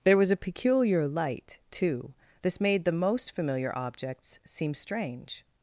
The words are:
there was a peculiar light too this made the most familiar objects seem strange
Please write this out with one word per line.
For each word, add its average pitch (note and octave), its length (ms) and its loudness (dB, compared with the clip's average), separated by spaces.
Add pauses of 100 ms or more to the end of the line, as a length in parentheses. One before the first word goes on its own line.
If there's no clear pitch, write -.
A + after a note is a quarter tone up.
there G3 140 8
was G3 140 4
a G3 40 6
peculiar G3+ 720 2
light D3 520 -4 (100)
too C3+ 440 -2 (280)
this F#3 200 -2
made G3 240 2
the F3 80 4
most F#3+ 420 0
familiar C3+ 420 -2
objects B2+ 680 -8
seem - 280 -4
strange C3+ 680 -6 (200)